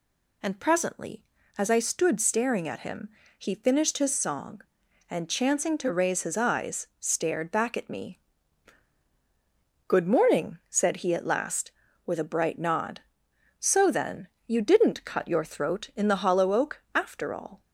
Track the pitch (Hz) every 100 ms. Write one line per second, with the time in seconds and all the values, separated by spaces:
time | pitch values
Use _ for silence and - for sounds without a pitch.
0 | _ _ _ _ 202 196 311 330 - -
1 | - - _ _ _ - 202 226 226 -
2 | 359 214 - 226 262 220 156 117 - -
3 | - _ _ _ - 196 254 277 311 -
4 | 277 - 180 139 - 208 - _ _ _
5 | _ 175 165 - 254 285 330 302 254 175
6 | 185 180 165 190 233 143 - - - _
7 | - - 160 160 165 214 233 - - 95
8 | 101 185 _ _ _ _ _ _ _ _
9 | _ _ _ _ _ _ _ _ _ 185
10 | 175 262 494 247 - 165 _ - 180 -
11 | 180 170 - 156 - - - _ _ _
12 | - 165 156 165 165 - 170 160 - -
13 | _ _ _ _ _ _ - 392 392 165
14 | 135 - 190 _ - 233 208 403 403 -
15 | - - - 165 160 - 147 180 - -
16 | 208 190 196 185 190 208 294 - _ 311
17 | 381 - 143 85 - 190 _